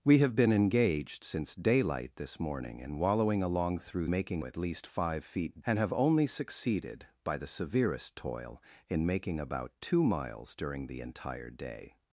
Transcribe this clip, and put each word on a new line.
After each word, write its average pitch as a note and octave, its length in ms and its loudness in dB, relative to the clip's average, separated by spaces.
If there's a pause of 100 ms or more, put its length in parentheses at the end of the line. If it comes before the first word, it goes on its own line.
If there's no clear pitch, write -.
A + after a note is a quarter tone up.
We C#3+ 140 10
have C#3 180 4
been A#2 160 6
engaged G2+ 720 4
since - 300 -6
daylight F2 600 0
this - 240 -10
morning C2 400 -4
in C#2 180 -8
wallowing G#2 460 2
along F2 340 2
through E2 320 -2
making F2+ 340 0
at C2 120 -8
least E2+ 300 -4
five E2 380 -2
feet - 420 -6
and A2 120 2
have G#2+ 140 0
only D#3 340 4
succeeded, - 800 -4 (160)
by D2+ 140 -2
the C#2 120 -6
severest F2+ 680 -2
toil, A#1+ 460 -8 (260)
in E2 180 0
making F2+ 320 -2
about C2+ 440 -6
two E3+ 220 2
miles C2 520 -2
during C#2 300 -6
the B1+ 160 -10
entire B1 480 -10
day. A#1+ 460 -12 (180)